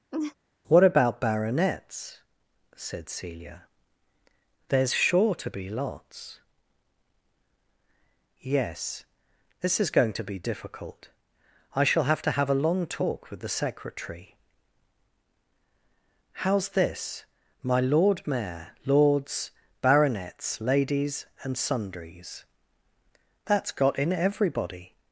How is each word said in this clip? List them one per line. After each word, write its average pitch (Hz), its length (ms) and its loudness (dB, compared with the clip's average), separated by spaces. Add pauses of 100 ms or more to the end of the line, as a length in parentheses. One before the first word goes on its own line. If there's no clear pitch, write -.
(680)
"What 170 140 8
about 143 380 4
Baronets?" 113 960 -2 (580)
said - 320 -10
Celia. 82 600 -12 (1000)
"There's 131 240 2
sure 196 440 2
to - 140 -6
be 95 200 -6
lots." - 720 -8 (2000)
"Yes, 127 640 -2 (560)
this - 200 0
is - 160 0
going 113 180 4
to 110 100 -6
be 98 160 -6
difficult. - 720 -8 (640)
I 139 100 2
shall 143 200 2
have 151 180 0
to 151 80 0
have 143 180 0
a 139 120 2
long 170 260 0
talk - 420 -4
with 95 120 -10
the 107 160 -6
Secretary... - 800 -8 (2000)
How's 190 300 0
this? - 560 -2 (360)
'My 127 180 2
Lord 160 480 4
Mayor, 95 480 -4 (100)
Lords, 143 680 2 (300)
Baronets, 127 800 2
Ladies 139 640 0 (180)
and 131 140 -4
Sundries.' 87 880 -6 (1000)
That's - 260 0
got 135 260 2
in 151 140 0
everybody." 165 840 -2 (160)